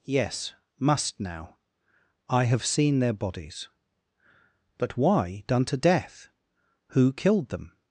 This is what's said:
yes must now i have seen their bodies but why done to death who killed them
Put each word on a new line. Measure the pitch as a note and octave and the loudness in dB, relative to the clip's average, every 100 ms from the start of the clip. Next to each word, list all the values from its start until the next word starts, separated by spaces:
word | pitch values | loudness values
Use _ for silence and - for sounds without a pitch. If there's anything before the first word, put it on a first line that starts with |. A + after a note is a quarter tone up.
yes | - C3+ G#2+ - - - _ _ | -2 -2 -2 -6 -12 -14 _ _
must | C3+ C#3+ - - | 0 0 -2 -8
now | F#2+ E2 E2 _ _ _ _ _ _ _ - | -10 -8 -14 _ _ _ _ _ _ _ -2
i | B2 | 0
have | A#2+ B2 | 2 0
seen | - - D3 C3+ | 0 0 2 4
their | B2 | 2
bodies | G#2 G2 F2+ D2+ - - _ _ _ _ _ _ _ _ _ _ - | 0 -6 -6 -12 -14 -18 _ _ _ _ _ _ _ _ _ _ -8
but | A#2+ - | -6 0
why | D3 G3 F2+ G2 - | 2 2 0 -8 -2
done | B2 | 0
to | B2+ C3+ | 0 2
death | E3 E3+ - - - _ _ _ _ _ _ | 2 2 -2 -18 -20 _ _ _ _ _ _
who | C3+ B2+ | 2 2
killed | C3+ F#3 G#3+ C3 | 2 2 2 -2
them | F2+ E2 _ _ | -10 -12 _ _